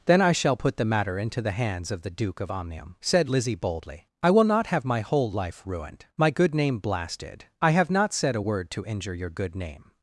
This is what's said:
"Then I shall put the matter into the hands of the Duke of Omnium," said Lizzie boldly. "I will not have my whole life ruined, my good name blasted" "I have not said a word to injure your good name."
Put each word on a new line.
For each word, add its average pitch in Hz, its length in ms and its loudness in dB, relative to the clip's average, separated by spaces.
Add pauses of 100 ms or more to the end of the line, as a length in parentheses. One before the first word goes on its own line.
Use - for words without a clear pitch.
"Then 180 160 6
I 180 100 6
shall 143 260 2
put - 220 0
the 120 80 0
matter 104 340 0
into 110 220 -4
the 107 100 -2
hands 95 400 -4
of 90 120 -6
the 98 80 -6
Duke 95 300 -4
of 101 120 -6
Omnium," 85 500 -8
said 170 280 2
Lizzie 127 260 0
boldly. 82 520 -6 (140)
"I 175 100 6
will 220 120 8
not 220 240 2
have 147 180 0
my 120 160 0
whole 123 300 0
life 90 340 -6
ruined, 78 400 -8 (120)
my 156 140 4
good 170 220 2
name 143 260 0
blasted" - 680 -6 (160)
"I 165 100 4
have 170 180 4
not 196 240 0
said 135 220 0
a 107 60 -2
word 98 340 -2
to 95 140 -6
injure 98 280 -6
your 87 160 -6
good 87 260 -6
name." 82 360 -10 (100)